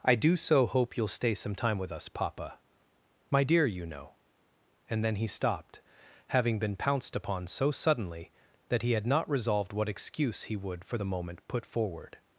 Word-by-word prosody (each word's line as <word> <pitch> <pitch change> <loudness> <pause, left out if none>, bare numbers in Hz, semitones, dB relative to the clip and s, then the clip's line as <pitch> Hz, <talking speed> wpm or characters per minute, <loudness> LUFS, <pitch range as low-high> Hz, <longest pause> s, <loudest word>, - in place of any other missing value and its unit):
"I 125 - +7
do 155 +10 +4
so 155 -6 +5
hope 125 0 0
you'll 110 -3 +1
stay 115 +3 +2
some 105 0 0
time 110 +2 0
with 95 -1 -5
us, - - -4
papa." - - -6 0.7
"My 140 0 +5
dear, 165 +3 +5
you 90 -7 -5
know" 70 -4 -12 0.7
And 110 -1 -1
then 110 -2 0
he 110 +2 -1
stopped, - - -1 0.5
having 120 -3 +2
been 105 -1 -2
pounced 140 +5 0
upon 90 -3 -4
so 135 +10 +2
suddenly 105 - 0 0.4
that - - +1
he 120 0 +2
had 110 -1 0
not 140 +7 +2
resolved 105 -8 0
what 105 +1 -1
excuse 115 - 0
he 110 - -4
would 95 -3 -7
for 120 - -3
the 105 - -3
moment 90 -2 -6
put 120 -2 -4
forward. 105 -8 -5
110 Hz, 190 wpm, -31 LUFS, 95-125 Hz, 0.7 s, I